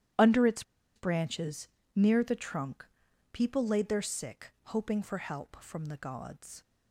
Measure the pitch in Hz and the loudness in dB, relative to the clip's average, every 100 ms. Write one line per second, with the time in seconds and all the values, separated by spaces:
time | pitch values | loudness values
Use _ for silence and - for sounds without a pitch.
0 | _ - 220 233 240 220 - _ _ _ | _ 6 6 8 4 2 -14 _ _ _
1 | 185 170 160 - 160 151 - _ _ 202 | -2 0 -2 -4 -6 -8 -16 _ _ 2
2 | 208 233 240 233 - 160 135 - - _ | 4 4 2 -4 -4 -6 -6 -10 -20 _
3 | _ _ _ - 240 269 226 208 208 208 | _ _ _ -4 -2 0 0 0 0 -2
4 | - - 131 - - _ - 220 214 214 | -2 -8 -10 -14 -20 _ -6 -6 -2 -4
5 | - 190 - 143 - - - 165 156 147 | -4 -8 -6 -10 -10 -18 -12 -10 -8 -10
6 | 139 127 - - - - _ _ _ | -10 -10 -12 -14 -18 -20 _ _ _